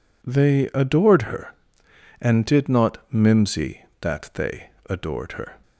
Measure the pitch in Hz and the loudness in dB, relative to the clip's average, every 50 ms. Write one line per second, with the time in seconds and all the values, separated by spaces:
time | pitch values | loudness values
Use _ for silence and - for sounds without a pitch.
0 | _ _ _ _ _ 123 123 139 143 143 139 139 135 - - 135 139 135 - 151 | _ _ _ _ _ -4 0 2 2 2 2 0 0 -2 -2 -4 -2 0 0 2
1 | 202 220 196 147 113 - - - - - _ _ _ _ _ _ _ _ _ _ | 4 4 4 4 2 -4 -10 -12 -14 -18 _ _ _ _ _ _ _ _ _ _
2 | _ - _ _ - 120 113 113 110 - 147 147 135 - 127 120 113 107 - - | _ -20 _ _ 0 2 2 2 2 2 2 0 2 2 2 2 2 0 -2 -8
3 | _ _ - 110 107 110 110 110 104 101 - - 76 - - - _ _ _ _ | _ _ 0 2 4 6 6 4 2 2 -2 -6 -6 -6 -8 -16 _ _ _ _
4 | - 85 76 73 - - _ - 78 50 - - - _ _ _ _ - 98 90 | -6 -6 -6 -6 -12 -14 _ -6 -6 -6 -8 -10 -18 _ _ _ _ -10 -10 -8
5 | - 80 71 60 67 80 - - - - - _ _ _ _ | -6 -8 -8 -8 -10 -12 -12 -14 -14 -14 -16 _ _ _ _